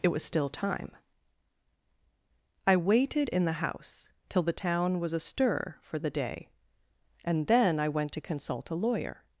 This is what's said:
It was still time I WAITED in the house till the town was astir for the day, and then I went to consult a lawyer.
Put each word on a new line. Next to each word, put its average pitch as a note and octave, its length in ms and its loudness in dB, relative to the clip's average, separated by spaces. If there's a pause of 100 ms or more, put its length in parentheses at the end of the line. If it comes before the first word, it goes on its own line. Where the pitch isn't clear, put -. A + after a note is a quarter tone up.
It F3+ 60 4
was D#3+ 140 0
still C#3+ 260 0
time - 420 -4 (1800)
I F#3+ 80 8
WAITED A#3+ 540 2
in F3+ 160 2
the E3 80 0
house - 580 -6 (180)
till F3+ 140 2
the E3 100 0
town F3 460 0
was E3+ 140 -2
astir E3 680 -2
for - 180 -6
the D#3 100 -2
day, - 380 -4 (760)
and D#3 240 0
then G#3+ 320 4
I D3+ 100 0
went D3+ 240 -2
to D3+ 80 -6
consult C#3+ 480 -4
a D#3+ 60 -2
lawyer. F#3 500 -4 (160)